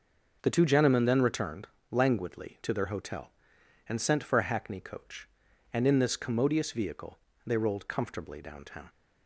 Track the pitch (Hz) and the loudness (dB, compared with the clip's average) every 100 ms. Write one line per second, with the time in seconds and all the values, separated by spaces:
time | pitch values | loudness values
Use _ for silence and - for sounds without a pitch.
0 | _ _ _ _ 127 - 165 139 151 123 | _ _ _ _ 0 4 6 6 6 6
1 | 120 131 123 - 92 80 - _ _ 120 | 4 4 2 0 -6 -6 -14 _ _ 0
2 | 135 110 87 - - - - 104 95 101 | 2 2 -2 -10 -16 -8 -4 -2 -2 -4
3 | - 90 - _ _ _ _ _ - 117 | -6 -10 -10 _ _ _ _ _ -8 -4
4 | - 151 - 120 101 113 - 95 - - | 0 0 2 0 2 -4 -4 -12 -10 -16
5 | _ - - _ _ _ _ 117 131 139 | _ -18 -18 _ _ _ _ 0 4 4
6 | 123 - - 117 143 156 151 120 92 76 | 2 0 -2 0 2 0 -2 -4 -6 -6
7 | - - _ _ - 117 110 101 - - | -14 -16 _ _ -4 0 0 -2 -4 -4
8 | 120 - 78 73 73 73 69 80 73 _ | -4 -6 -10 -14 -14 -16 -16 -16 -18 _
9 | _ _ | _ _